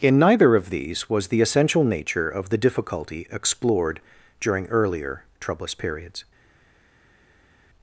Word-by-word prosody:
In 135 -1 +5
neither 170 - +7
of 95 -4 -1
these - - -6
was 105 -3 0
the 115 +1 +1
essential 145 +8 +4
nature 110 - -1
of 95 -1 -7
the 115 - +1
difficulty 105 -8 -3
explored - - 0 0.4
during 95 -1 -1
earlier 100 -7 -2
troublous - - -7
periods. 85 +4 -9
110 Hz, 125 wpm, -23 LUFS, 90-130 Hz, 0.4 s, neither